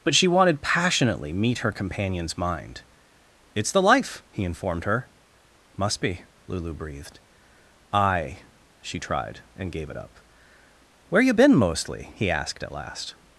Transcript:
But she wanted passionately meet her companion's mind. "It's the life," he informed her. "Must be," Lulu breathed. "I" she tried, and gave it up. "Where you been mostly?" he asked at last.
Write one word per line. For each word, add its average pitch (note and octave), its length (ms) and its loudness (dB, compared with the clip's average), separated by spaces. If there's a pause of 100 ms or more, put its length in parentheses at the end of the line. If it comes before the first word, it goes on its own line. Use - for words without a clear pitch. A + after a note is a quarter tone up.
But D3+ 120 2
she F#3 120 4
wanted F3+ 340 4
passionately A2+ 720 0
meet A2+ 260 0
her A2 120 -2
companion's F#2 680 -4
mind. D#2+ 460 -6 (680)
"It's - 180 -2
the G3 120 4
life," A3 500 2
he G#2 140 -4
informed F2 400 -4
her. A2 240 -2 (680)
"Must G2+ 260 -2
be," F#2 240 -4 (220)
Lulu E2+ 280 -6
breathed. D2+ 460 -12 (720)
"I" F#2+ 480 2 (420)
she - 180 -10
tried, A#1 420 -6 (140)
and F#2+ 160 -8
gave D#2 180 -8
it A#1 80 -12
up. - 220 -16 (920)
"Where G3 120 4
you C4 120 4
been B3 240 8
mostly?" E2 600 0
he G2+ 140 0
asked D2+ 320 -4
at - 120 -10
last. - 420 -12 (240)